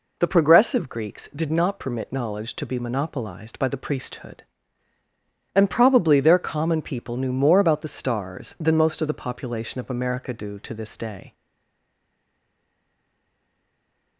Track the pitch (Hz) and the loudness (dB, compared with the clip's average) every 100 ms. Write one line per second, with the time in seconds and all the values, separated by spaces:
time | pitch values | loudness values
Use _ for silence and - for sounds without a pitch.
0 | _ _ 170 180 147 165 - 240 147 117 | _ _ 2 4 8 6 6 -2 -2 -6
1 | 107 - - 139 147 160 180 196 131 120 | -6 -8 -14 -6 -2 2 0 -2 -4 -4
2 | - 135 117 104 113 - 123 123 120 127 | -4 -4 -4 -4 -6 -8 -6 -4 -2 -2
3 | 160 139 107 95 110 - 131 131 - 135 | -2 -4 -6 -10 -14 -4 -2 -2 -4 -4
4 | - - - - _ _ _ _ _ _ | -4 -12 -14 -16 _ _ _ _ _ _
5 | _ _ _ _ _ - 202 - 254 262 | _ _ _ _ _ 2 2 4 4 6
6 | 160 143 135 180 - 156 160 165 - 123 | 4 4 6 4 2 -2 0 0 -2 -8
7 | - 120 131 127 143 190 170 151 151 - | -6 -4 -2 2 4 4 4 0 -4 -6
8 | - 110 95 92 - - 160 160 160 - | -4 -4 -4 -10 -14 -2 0 4 2 0
9 | 143 139 127 - 123 117 113 127 123 123 | -4 -4 -6 -6 -6 -6 -4 -8 -4 -4
10 | 127 127 - 117 104 101 - 110 110 - | -2 -4 -6 -8 -8 -8 -10 -8 -8 -8
11 | 113 101 - _ _ _ _ _ _ _ | -8 -8 -16 _ _ _ _ _ _ _
12 | _ _ _ _ _ _ _ _ _ _ | _ _ _ _ _ _ _ _ _ _
13 | _ _ _ _ _ _ _ _ _ _ | _ _ _ _ _ _ _ _ _ _
14 | _ | _